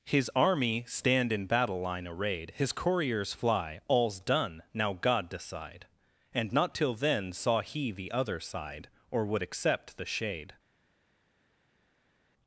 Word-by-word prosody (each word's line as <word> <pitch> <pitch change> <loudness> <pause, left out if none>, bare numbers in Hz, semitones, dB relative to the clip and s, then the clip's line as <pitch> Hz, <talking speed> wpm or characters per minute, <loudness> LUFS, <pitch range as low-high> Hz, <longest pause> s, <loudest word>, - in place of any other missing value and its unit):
His 140 -3 +2
army 130 -6 +4
stand 130 -1 +3
in 105 -3 0
battle 115 -3 +2
line 90 0 -4
arrayed: 85 -2 -3
His 140 - +1
couriers 130 - 0
fly: 95 -10 0
all's 115 -6 +3
done: 80 -3 0
now 105 -2 0
God 105 -1 +1
decide! - - -9 0.5
And 115 -1 -1
not 150 +6 +3
till 140 -6 +1
then 110 -8 +1
saw 115 +4 +2
he 135 +3 -4
the 95 -2 -9
Other 125 -8 -1
Side - - -8 0.2
Or 115 -3 +1
would 105 0 -1
accept 90 - -1
the - - -6
shade. - - -4
110 Hz, 140 wpm, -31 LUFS, 95-125 Hz, 0.5 s, army